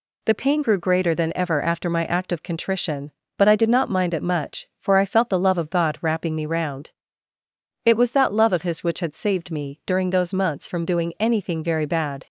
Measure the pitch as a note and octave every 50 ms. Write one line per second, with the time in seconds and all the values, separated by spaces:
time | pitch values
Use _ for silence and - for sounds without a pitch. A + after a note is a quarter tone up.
0 | _ _ _ _ _ - G#3+ - - C4+ D4 D4+ C#4+ A#3 G#3 F3+ - F#3+ F3+ F#3
1 | F3+ F3 D#3+ D#3+ E3 D#3+ - - F3+ - D#3+ D3 - - E3 - - E3+ E3+ E3
2 | E3 - - F3+ F3+ - F3+ - - - E3+ D#3+ - - F#3+ F#3 - - D3+ C#3
3 | C#3+ D3+ _ _ _ _ _ - G3 G#3 G#3+ G#3 A3 A3 A#3+ B3+ C4 - F#3+ F#3
4 | F#3 F3 F3 D#3 - F3 F3+ E3 C#3+ - - - - _ _ _ _ - G3 F#3+
5 | G3 F#3+ - A3 A#3+ _ G3 F3+ F#3 F#3+ F#3 F3+ D#3 D3+ - F3+ E3+ D#3 D3+ -
6 | - D#3+ D#3+ D#3+ - E3 D#3 D#3 D3+ D3+ D3+ E3 E3 D3 C#3 C3+ D3 - _ _
7 | _ _ _ _ _ _ _ _ _ _ _ _ _ _ _ _ _ A3+ A3+ A3+
8 | B3 A#3 - C#4 C4 - G3+ G#3+ A3 A3+ F#3+ D#3+ - F3+ E3 - - E3+ D#3+ -
9 | F3+ D#3 - - - G#3+ G3 F3 E3 - D#3+ D3 D3 C#3 C#3+ _ _ - F3+ F#3+
10 | F#3 F#3 F3 F#3 F3+ F3 - F#3 F#3+ F3 C#3+ - - - - E3+ E3+ E3+ F3 E3+
11 | E3+ E3+ - _ G#3+ A#3 A#3+ G#3+ - - E3+ D#3+ D#3 E3+ D#3+ D#3+ D#3 D3 E3+ E3
12 | D#3 D3 C#3 C#3+ - _